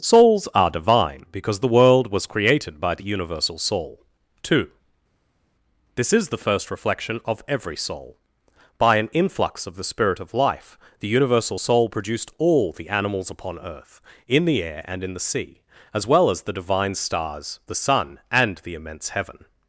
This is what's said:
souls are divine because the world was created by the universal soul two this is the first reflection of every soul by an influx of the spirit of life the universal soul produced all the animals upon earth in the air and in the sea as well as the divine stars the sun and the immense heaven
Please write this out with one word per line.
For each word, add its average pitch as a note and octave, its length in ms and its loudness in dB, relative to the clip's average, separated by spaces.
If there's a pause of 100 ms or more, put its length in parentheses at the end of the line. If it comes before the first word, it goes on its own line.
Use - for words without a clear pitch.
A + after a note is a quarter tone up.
souls A3+ 520 6
are F2+ 160 4
divine E2 600 2
because G2 280 -6
the C3 80 0
world B2+ 440 6
was F#2+ 140 -2
created G#2 560 -2
by F2 140 -2
the - 80 -18
universal E2+ 560 -6
soul E2 400 -6 (420)
two B2+ 280 0 (1200)
this - 180 -2
is G#3 160 0
the A#2 80 -6
first G2+ 340 -2
reflection A2 540 -4
of A2+ 240 -4
every F#2+ 280 -6
soul C#2 420 -10 (580)
by A2+ 200 6
an A2 160 0
influx E3 540 -2
of F2 100 -14
the F#2+ 80 -10
spirit G2 360 -2
of F2+ 140 -12
life A#2 440 -2 (220)
the G#2+ 80 -6
universal A#2+ 500 0
soul A#2+ 320 2
produced A2 520 -6
all D3 320 2
the D#2+ 180 -14
animals G2+ 400 -2
upon F2 300 -10
earth - 420 -14 (260)
in D3+ 180 2
the B2+ 180 0
air D#2+ 220 -10
and F#2 180 -8
in F#2 100 -8
the F2 60 -10
sea - 420 -8 (320)
as G#2+ 140 -4
well D3+ 240 6
as - 100 -4
the G#2 120 -8
divine F#2+ 420 -2
stars D#2 720 -6
the - 80 -10
sun A#2+ 420 -2 (140)
and A#2 320 0
the F2 100 -10
immense D#2 360 -12
heaven - 360 -8 (220)